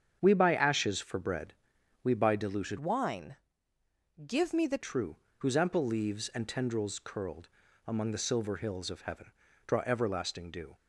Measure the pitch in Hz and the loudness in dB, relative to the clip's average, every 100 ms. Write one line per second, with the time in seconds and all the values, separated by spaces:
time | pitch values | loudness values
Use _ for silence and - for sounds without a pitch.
0 | _ _ 185 196 180 147 143 143 - 95 | _ _ 6 8 6 6 4 4 0 -2
1 | - 95 98 82 - _ _ _ _ _ | -4 -4 -2 -4 -6 _ _ _ _ _
2 | 127 117 110 107 104 101 92 104 160 247 | 0 4 6 4 0 -2 -4 -4 -2 0
3 | 220 101 80 139 _ _ _ _ _ _ | 0 -4 -10 -18 _ _ _ _ _ _
4 | _ - 147 262 339 330 311 262 - 131 | _ -20 -4 0 0 0 0 -2 -2 -2
5 | 90 80 _ _ 135 135 180 185 127 113 | -2 -8 _ _ 0 2 2 0 0 0
6 | 107 104 - 123 110 - 127 113 104 - | 0 -2 -6 -6 -4 -2 -2 0 -2 -6
7 | - - 95 78 - _ _ _ - 113 | -8 -6 -6 -8 -18 _ _ _ -6 -2
8 | 110 107 - 120 104 98 110 92 87 87 | -2 -2 0 0 0 -4 -4 -6 -8 -8
9 | - 85 - _ _ _ - 117 - 120 | -8 -10 -14 _ _ _ -2 -2 0 0
10 | 110 92 90 - 87 87 76 - | 0 0 -4 -8 -10 -12 -12 -16